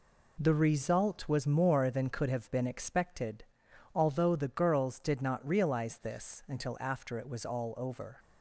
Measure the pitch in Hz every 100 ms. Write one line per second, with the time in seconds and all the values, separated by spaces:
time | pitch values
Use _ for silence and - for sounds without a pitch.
0 | _ _ _ - 151 151 156 147 131 180
1 | 208 - - 147 147 147 180 143 131 127
2 | 131 - 139 127 - 127 123 - - 185
3 | 175 - 113 110 - _ _ - - -
4 | 156 143 175 165 139 - 175 147 131 -
5 | - 139 135 127 147 196 175 123 113 -
6 | 113 117 - - - 131 127 117 131 131
7 | - 117 123 120 - 120 117 - 127 127
8 | 101 - _ -